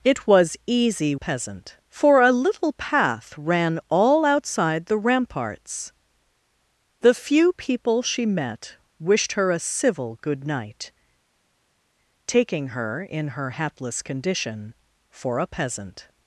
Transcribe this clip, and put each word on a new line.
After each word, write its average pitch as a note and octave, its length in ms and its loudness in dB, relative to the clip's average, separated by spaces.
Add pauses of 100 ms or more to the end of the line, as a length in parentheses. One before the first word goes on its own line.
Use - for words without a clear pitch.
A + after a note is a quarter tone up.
It C4 220 2
was F#3 400 6
easy A3 500 0
peasant, A2+ 640 -8 (120)
for C#4+ 320 6
a B3 100 6
little C#4+ 420 0
path C#3+ 640 -2
ran E3 420 0 (100)
all C4 360 4
outside E3+ 640 0
the G#3+ 100 0
ramparts. G#3+ 960 -4 (1080)
The A#3+ 120 8
few D#4+ 400 2
people A#3+ 500 -2
she - 220 -4
met D3+ 520 -4 (220)
wished G3 340 0
her F#3+ 180 0
a E3+ 80 0
civil C3+ 600 -2
good C#3 240 -4
night, B2 460 -8 (1400)
taking F3+ 420 0
her, B2 340 -6
in D3+ 260 -6
her C3+ 220 -6
hatless C3+ 520 -6
condition, B2 720 -6 (380)
for B2 280 -4
a E3 80 -2
peasant. A#2 600 -10 (180)